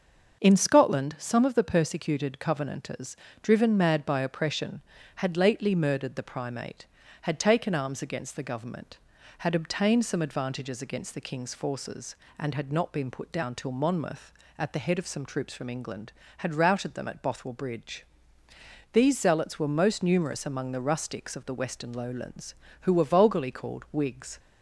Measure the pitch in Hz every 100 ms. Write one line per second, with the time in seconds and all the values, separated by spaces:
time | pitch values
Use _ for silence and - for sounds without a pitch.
0 | _ _ _ _ 196 196 - 294 - 139
1 | 139 156 - 233 262 240 - 175 160 170
2 | - 147 143 131 - 147 143 135 - -
3 | 127 - - - - 214 233 208 170 156
4 | 143 139 135 - 156 - 143 147 _ -
5 | - - 190 170 190 - 202 180 147 135
6 | 135 127 - 135 123 120 - - - _
7 | - - - 156 208 233 - 160 135 135
8 | 143 127 131 - 131 120 117 - - -
9 | _ _ - - 175 165 160 - 208 240
10 | 220 185 151 147 131 131 135 123 131 -
11 | 190 147 - 131 123 - 147 135 - -
12 | 127 - - - 151 143 139 151 180 156
13 | 131 - - 160 123 120 139 127 156 180
14 | 135 - - _ - - 151 156 139 180
15 | - 151 135 147 127 - 127 123 117 101
16 | 113 _ - - 180 151 165 196 - 135
17 | 127 - 135 127 135 120 135 113 - -
18 | _ _ _ _ _ - - - _ 220
19 | 269 254 190 160 - - 147 147 202 -
20 | 180 185 147 - 151 131 131 127 127 156
21 | - 123 - 143 120 127 127 - 120 120
22 | 123 123 - - - - - - - 175
23 | 143 175 214 190 131 - 120 123 - 151
24 | 139 131 - - _ _